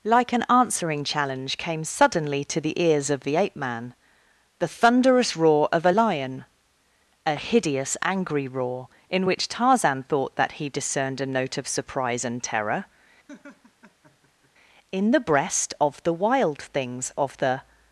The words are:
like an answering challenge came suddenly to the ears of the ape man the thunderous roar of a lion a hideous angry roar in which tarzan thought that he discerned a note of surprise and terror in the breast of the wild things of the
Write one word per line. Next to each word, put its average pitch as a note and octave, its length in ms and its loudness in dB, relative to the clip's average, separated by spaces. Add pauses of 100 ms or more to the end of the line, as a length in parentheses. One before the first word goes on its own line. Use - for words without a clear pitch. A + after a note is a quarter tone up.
like A#3 300 2
an A#3 160 0
answering F3 540 2
challenge C3+ 540 -4
came D#3+ 260 -6
suddenly D#3 640 0
to - 140 -4
the D3+ 220 -4
ears D3 300 2
of C#3 100 0
the C#3 140 -2
ape F#3+ 200 0
man B2 380 -8 (640)
the F3 80 0
thunderous B3 720 4
roar D#3 340 4
of D#3+ 140 0
a F3+ 60 6
lion D3+ 560 0 (840)
a D3+ 80 0
hideous C#3 640 0
angry E3 460 -2
roar B2+ 420 -6 (220)
in F#3 160 0
which F#3 240 -2
tarzan F#3 560 2
thought C3+ 320 -2
that - 160 0
he D3+ 160 -8
discerned C3+ 520 -4
a C3+ 60 -2
note C3 320 -2
of C3+ 80 -8
surprise B2+ 580 -4
and A#2+ 180 -6
terror A2+ 440 -2 (2000)
in G3+ 200 2
the D4+ 80 4
breast D#3+ 600 0
of D3 240 0
the E3+ 100 2
wild G3+ 480 0
things B2+ 560 -6
of C#3+ 200 -2
the C3+ 240 0 (300)